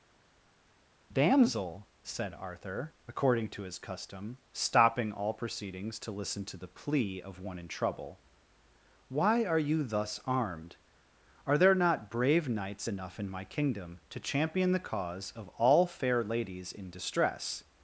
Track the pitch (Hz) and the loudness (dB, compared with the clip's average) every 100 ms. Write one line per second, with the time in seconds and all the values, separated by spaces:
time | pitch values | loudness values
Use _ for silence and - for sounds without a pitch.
0 | _ _ _ _ _ _ _ _ _ _ | _ _ _ _ _ _ _ _ _ _
1 | _ 131 156 247 220 110 92 87 - _ | _ 2 6 6 6 4 -4 -8 -16 _
2 | - - 101 87 92 87 98 98 151 _ | -12 -6 -6 -6 -10 -8 -8 -6 -8 _
3 | - - 135 120 110 - 95 - - 92 | -12 0 2 2 0 -6 -8 -10 -8 -10
4 | - 98 104 127 _ - - 123 117 - | -8 -10 -10 -12 _ -6 2 6 6 4
5 | 110 98 104 110 117 - 101 92 104 - | -4 -2 -4 -2 -6 -6 -8 -6 -8 -8
6 | - 101 98 101 98 90 90 - - 147 | -8 -6 -6 -6 -8 -10 -12 -8 0 2
7 | 104 92 98 92 92 90 85 - 110 90 | 2 -2 -10 -10 -8 -8 -10 0 0 0
8 | 71 - _ _ _ _ _ _ _ _ | -10 -12 _ _ _ _ _ _ _ _
9 | _ 131 185 233 208 160 147 156 127 107 | _ 0 2 2 2 2 2 0 2 0
10 | 107 - - 131 107 80 82 - _ _ | 0 -4 0 0 0 -4 -12 -16 _ _
11 | _ _ _ - - 147 185 185 175 147 | _ _ _ -10 0 6 6 6 4 2
12 | 110 117 127 165 151 107 98 101 - 98 | -2 0 4 4 2 -2 -4 -6 -4 -4
13 | 92 - 98 95 98 - 147 101 87 90 | -6 -6 -6 -6 -6 0 0 0 -6 -12
14 | _ - - 139 156 185 185 185 - 104 | _ -10 -4 -2 0 0 2 0 0 -4
15 | 87 92 - - 98 - 117 156 180 - | -2 -6 -10 -10 -12 2 6 6 4 0
16 | 131 123 107 117 107 92 90 107 92 90 | 2 2 2 -2 -2 -6 -10 -10 -10 -8
17 | - - 135 - - - - _ | -4 2 2 0 -8 -10 -14 _